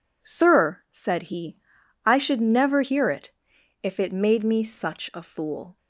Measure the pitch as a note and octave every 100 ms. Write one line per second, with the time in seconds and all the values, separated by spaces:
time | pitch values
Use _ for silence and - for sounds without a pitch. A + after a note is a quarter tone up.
0 | _ _ - - E4+ D4 D#3 F3+ _ -
1 | - F3 E3+ F3+ E3+ - _ _ _ _
2 | - C4+ C#4 C4 A3+ A#3 C#4 C#4 C4 C#4
3 | A3+ C#3 - _ _ _ _ _ G3 F#3+
4 | F#3 F#3 G#3 A3+ G#3+ A3 A3 - E3 E3
5 | - E3+ - - D#3 C#3+ F3+ _